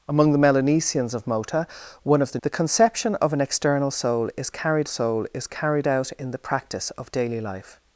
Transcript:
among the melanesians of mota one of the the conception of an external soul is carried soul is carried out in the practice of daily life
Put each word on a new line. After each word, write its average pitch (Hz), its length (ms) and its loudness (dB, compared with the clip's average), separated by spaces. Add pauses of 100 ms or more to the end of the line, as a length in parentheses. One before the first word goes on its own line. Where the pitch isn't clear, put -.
among 151 220 6
the 143 80 4
melanesians 139 720 4
of 113 140 -6
mota 120 400 -2 (360)
one 143 180 4
of 131 100 0
the 127 100 -4
the 147 80 -2
conception 214 640 2
of 147 160 0
an 147 80 -2
external 139 520 0
soul 120 440 -2
is 135 140 -6
carried 156 400 -2
soul 113 460 -2
is 131 140 -8
carried 147 420 -2
out 131 260 0
in 127 180 -8
the 127 60 -8
practice - 540 -6
of - 200 -14
daily 117 300 -4
life 95 380 -10 (160)